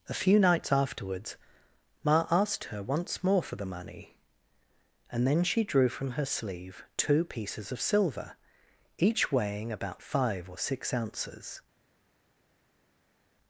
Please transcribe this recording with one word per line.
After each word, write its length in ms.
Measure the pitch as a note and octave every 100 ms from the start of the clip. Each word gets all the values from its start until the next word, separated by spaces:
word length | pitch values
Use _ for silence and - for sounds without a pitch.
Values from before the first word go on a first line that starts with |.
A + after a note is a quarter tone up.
| -
A 60 |
few 240 | - F#3 G#3
nights 320 | F#3+ F3 -
afterwards 680 | C#3 C#3 - F#2+ F#2 - - _ _ _ _ _ _
Ma 220 | D3 D#3 -
asked 340 | F3 G#3 -
her 160 | - G#2
once 420 | G2+ D3+ F3 -
more 200 | F3+ G3
for 120 | -
the 100 | G2+
money, 520 | F#2+ F2+ F2 F2 - _ _ _ _ _ _ _ _ _ _
and 160 | A#2+ B2+
then 160 | D#3
she 200 | F3 -
drew 260 | G#3+ C3+ B2+
from 220 | - C3+
her 140 | B2
sleeve 580 | - - G#2+ F2+ F#2 - - -
two 260 | - D3
pieces 480 | E3+ - G#2 - G2+
of 80 | C3
silver, 560 | - G#3 F3+ G#2+ E2 - _ _ _ _ _ -
each 340 | G3+ A3+ -
weighing 400 | C3 G#2 G#2 A2+
about 300 | A2+ F#2+ -
five 480 | - C#3+ B2 F#2+ F2+
or 80 | F2+
six 340 | - C3 -
ounces. 680 | B2 A2 - - - - - _ _ _ _ _ _ _ _ _ _ _ _ _ _ _ _ _ _